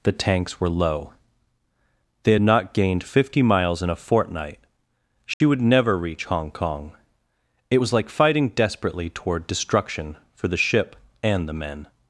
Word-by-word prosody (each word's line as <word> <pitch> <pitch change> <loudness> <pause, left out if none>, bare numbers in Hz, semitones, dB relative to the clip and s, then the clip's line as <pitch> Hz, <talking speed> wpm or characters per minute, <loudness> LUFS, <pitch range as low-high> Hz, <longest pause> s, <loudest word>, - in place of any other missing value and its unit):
The - - +3
tanks 90 -2 -1
were 90 - 0
low, 85 -3 -2 1.1
they - - +5
had 105 -1 +5
not 110 +2 +4
gained 95 -3 0
fifty 135 +5 +2
miles 90 -7 +3
in 90 - -2
a 85 - -3
fortnight. - - -2 0.7
She 155 - +1
would 145 -3 +3
never 120 -4 +4
reach 85 -2 -6
Hong 80 -4 -4
Kong. 75 -2 -6 0.7
It 130 +1 +5
was 125 -2 +1
like 115 -3 +1
fighting 155 -3 +3
desperately 105 -6 -2
toward 85 -1 -6
destruction 75 -1 -2 0.2
for - - -4
the - - -3
ship - - +1 0.3
and 95 -7 0
the 75 - -8
men. 75 -1 -9
90 Hz, 160 wpm, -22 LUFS, 85-115 Hz, 1.1 s, they